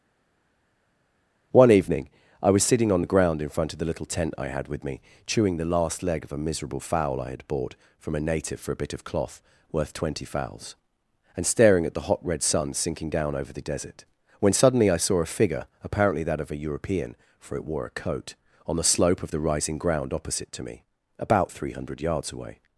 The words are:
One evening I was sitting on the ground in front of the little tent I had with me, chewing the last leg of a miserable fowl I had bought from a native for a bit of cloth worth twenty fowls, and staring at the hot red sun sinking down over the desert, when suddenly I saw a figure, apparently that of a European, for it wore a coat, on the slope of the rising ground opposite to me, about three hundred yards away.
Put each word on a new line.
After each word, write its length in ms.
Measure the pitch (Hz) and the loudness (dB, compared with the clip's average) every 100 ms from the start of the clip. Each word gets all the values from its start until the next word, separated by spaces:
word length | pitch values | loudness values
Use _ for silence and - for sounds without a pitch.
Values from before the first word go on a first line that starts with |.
| _ _ _ _ _ _ _ _ _ _ _ _ _ _ _ | _ _ _ _ _ _ _ _ _ _ _ _ _ _ _
One 200 | 123 127 | 8 10
evening 360 | 101 82 73 64 _ _ _ | 8 6 -4 -4 _ _ _
I 80 | - | 4
was 140 | 101 | 4
sitting 300 | - 120 113 | 4 2 2
on 80 | 90 | 2
the 80 | 87 | 4
ground 340 | 95 87 78 | 4 4 0
in 80 | 73 | -4
front 240 | - 78 | -4 -4
of 60 | 80 | -4
the 80 | 82 | -6
little 180 | 82 | -6
tent 300 | 80 - 80 - | -6 -4 -4 -4
I 120 | 67 | -6
had 200 | 67 67 | -6 -6
with 160 | 71 | -8
me, 160 | 71 65 _ _ - | -6 -10 _ _ -4
chewing 300 | 120 101 82 | 0 2 0
the 80 | |
last 380 | 82 87 82 - | 0 0 0 -2
leg 200 | 92 80 | -4 -4
of 80 | - | -6
a 60 | 71 | -6
miserable 440 | 78 76 69 67 | -4 -4 -6 -8
fowl 420 | - 82 73 65 | -4 -2 0 -4
I 80 | 64 | -6
had 160 | 65 - | -10 -6
bought 280 | 71 64 - _ _ | -6 -6 -10 _ _
from 160 | - | -6
a 60 | 78 | -4
native 400 | 78 80 - 67 | -2 -2 -4 -10
for 120 | - | -8
a 100 | 67 | -8
bit 100 | 71 | -6
of 100 | 80 | -8
cloth 380 | - 82 65 - _ _ _ | -6 -6 -6 -10 _ _ _
worth 220 | 80 73 | -4 -4
twenty 320 | - 80 71 - | -4 -6 -6 -6
fowls, 500 | 76 60 52 - - _ _ _ _ _ | -6 -6 -12 -18 -20 _ _ _ _ _
and 120 | - 87 | -6 -4
staring 400 | - 110 92 82 | 6 8 8 2
at 80 | |
the 100 | 82 | -4
hot 160 | 80 101 | -2 -2
red 200 | 87 78 | 0 -2
sun 320 | - 85 73 | 0 0 -2
sinking 340 | 67 87 78 80 | -4 -4 -4 -4
down 260 | 80 76 | -2 -2
over 160 | 69 69 | -4 -8
the 120 | 71 | -10
desert, 420 | 69 69 - - _ _ _ _ | -8 -8 -8 -18 _ _ _ _
when 120 | 101 | 2
suddenly 380 | 95 131 127 104 | 6 6 6 4
I 80 | 85 | 4
saw 220 | - 92 | 2 0
a 160 | 80 - | 0 0
figure, 280 | 104 67 - _ | 0 0 -8 _
apparently 400 | - 104 101 78 | -6 2 2 2
that 160 | 82 76 | -2 -4
of 120 | 76 | -4
a 60 | 76 | -6
European, 600 | 76 71 - 95 60 60 _ _ | -6 -6 -2 -4 -4 -10 _ _
for 180 | - 67 | -10 -8
it 80 | |
wore 220 | 71 76 60 | -6 -6 -6
a 140 | - | -8
coat, 340 | - 67 - - _ _ - | -6 -6 -8 -20 _ _ -4
on 100 | 82 | 0
the 80 | |
slope 380 | 82 - 90 90 | 0 4 4 4
of 100 | - | -2
the 100 | 80 | -2
rising 380 | 78 76 78 78 | 0 -2 -2 -2
ground 340 | 87 78 67 | -2 -2 -2
opposite 380 | 78 - - - | -6 -6 -8 -8
to 140 | - | -12
me, 180 | 60 58 _ _ _ - | -12 -14 _ _ _ -12
about 360 | - 104 85 | 2 2 2
three 220 | - 71 | -4 -10
hundred 280 | 62 65 65 | -8 -10 -6
yards 320 | 80 78 - | -2 -2 -6
away. 300 | 64 58 - _ | -12 -14 -16 _